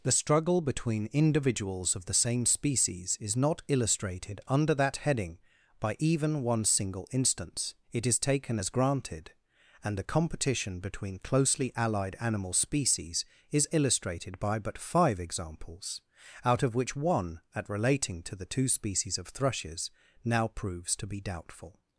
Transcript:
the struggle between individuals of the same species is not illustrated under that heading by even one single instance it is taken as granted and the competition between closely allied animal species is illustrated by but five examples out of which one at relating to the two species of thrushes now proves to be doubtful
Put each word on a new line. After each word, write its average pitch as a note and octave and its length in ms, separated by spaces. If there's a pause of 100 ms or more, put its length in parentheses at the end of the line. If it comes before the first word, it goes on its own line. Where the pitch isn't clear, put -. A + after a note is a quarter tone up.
the C3 80
struggle D#3+ 500
between A2+ 500
individuals C3 840
of F#2 100
the G#2 100
same A#2+ 320
species F#2 680
is A2 200
not D3 300
illustrated G#2 800
under D3+ 260
that C#3 240
heading G#2 400 (420)
by G#2+ 200
even D3+ 420
one A#2 240
single F#2+ 460
instance - 640 (160)
it A#2+ 160
is A#2+ 200
taken C#3 300
as G2 140
granted B2+ 600 (520)
and G#2 140
the - 140
competition C3+ 680
between F#2+ 400
closely C3 560
allied G#2+ 420
animal G2+ 360
species F#2 720 (260)
is D3 220
illustrated G2+ 680
by G#2+ 180
but G#2 200
five A#2+ 420
examples E2 800 (460)
out B2 180
of A#2 120
which B2 200
one C3 460 (120)
at G#2+ 140
relating G#2 560
to G2+ 140
the F#2 100
two C3 220
species - 480
of F2+ 100
thrushes - 640 (320)
now A2+ 240
proves F2 480
to - 100
be G2+ 140
doubtful E2+ 600 (180)